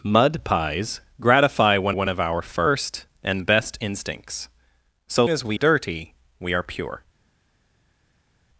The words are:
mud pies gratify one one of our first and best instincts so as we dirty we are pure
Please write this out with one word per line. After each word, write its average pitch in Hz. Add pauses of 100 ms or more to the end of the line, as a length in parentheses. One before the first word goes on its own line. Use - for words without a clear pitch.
mud 117
pies 82 (200)
gratify 120
one 98
one 92
of 92
our 85
first - (160)
and 95
best 107
instincts - (600)
so 120
as 147
we 107
dirty 104 (280)
we 90
are 90
pure - (1600)